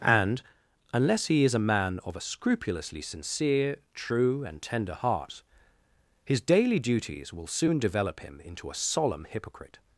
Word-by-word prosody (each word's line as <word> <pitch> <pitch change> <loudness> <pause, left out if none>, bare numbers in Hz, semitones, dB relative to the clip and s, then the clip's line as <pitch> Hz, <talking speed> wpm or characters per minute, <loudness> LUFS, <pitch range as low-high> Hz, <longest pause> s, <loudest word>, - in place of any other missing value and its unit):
And, 115 +2 +5 0.5
unless 145 - +3
he 155 -4 +5
is 135 -2 +5
a 120 - +3
man 100 -4 +1
of 90 - -9
a - - -10
scrupulously 85 - -3
sincere, 140 - 0 0.2
true, 125 +3 0
and 75 - -11
tender 110 -4 -4
heart, - - -3 0.8
his 135 -4 +1
daily 205 - +5
duties 110 - -3
will 85 -1 -12
soon 165 -1 +2
develop 105 -4 -1
him 70 0 -16
into 85 +1 -12
a - - -11
solemn - - 0
hypocrite. - - -12
120 Hz, 150 wpm, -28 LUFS, 90-140 Hz, 0.8 s, And